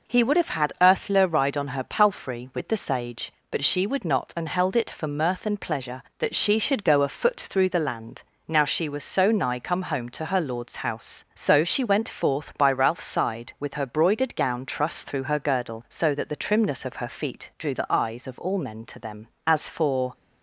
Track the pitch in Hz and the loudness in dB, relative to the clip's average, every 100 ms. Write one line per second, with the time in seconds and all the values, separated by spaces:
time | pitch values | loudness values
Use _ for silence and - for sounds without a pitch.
0 | _ 240 233 320 - 165 151 - 180 190 | _ 2 4 2 2 -2 -2 6 6 6
1 | - 196 185 160 139 143 143 135 123 - | 2 2 4 4 2 0 -2 -4 -6 2
2 | 208 - - 120 127 127 - 220 - 127 | 2 2 -8 -8 -6 -8 -2 -4 0 -2
3 | 120 117 - _ _ 147 143 180 202 269 | -2 -8 -12 _ _ -2 0 2 0 -2
4 | 165 147 - - 160 180 185 226 - - | 0 -2 -2 -8 -4 0 2 0 -2 -6
5 | 151 147 165 185 214 208 - 143 127 127 | -4 0 0 0 -4 -4 -2 -4 -4 -10
6 | - _ - - - 214 - 254 170 147 | -12 _ -2 0 2 2 2 0 4 4
7 | 143 - - - - 190 185 175 147 117 | 4 2 0 0 -2 0 2 2 -2 -4
8 | 113 117 - _ - 160 143 - 156 143 | -10 -16 -20 _ 0 2 2 0 -2 -4
9 | - - 196 220 127 123 - 185 175 139 | 0 2 4 4 0 -2 -2 -4 0 -4
10 | 120 - 156 190 147 120 120 - 127 110 | -4 -6 -2 0 0 -4 -6 -4 -4 -4
11 | - - - - - 143 - - 233 202 | -8 -10 -12 -2 4 4 4 0 2 0
12 | 226 - 156 135 - - 139 131 135 175 | 0 0 0 0 -4 2 2 4 2 2
13 | - 175 131 113 120 - 143 147 131 151 | -2 0 0 -2 -12 -8 -6 -4 -2 2
14 | 170 208 262 - 135 123 135 - 156 - | 2 2 -2 0 0 0 -6 -2 0 0
15 | - 139 131 151 147 131 120 113 - - | -4 -6 -2 -2 0 0 -2 -10 -10 0
16 | 160 143 - 147 - 220 202 135 127 - | 2 2 -2 -4 0 2 2 0 -6 -6
17 | 123 - 143 - - _ 156 127 - 165 | -8 -6 -8 -8 -16 _ -4 -4 0 0
18 | 113 117 135 120 185 190 127 110 110 120 | 0 -4 -10 -6 -4 -2 -4 -8 -12 -10
19 | 110 107 110 _ - 156 - - 151 131 | -10 -10 -16 _ 0 0 0 -2 0 0
20 | 127 - _ _ | -4 -6 _ _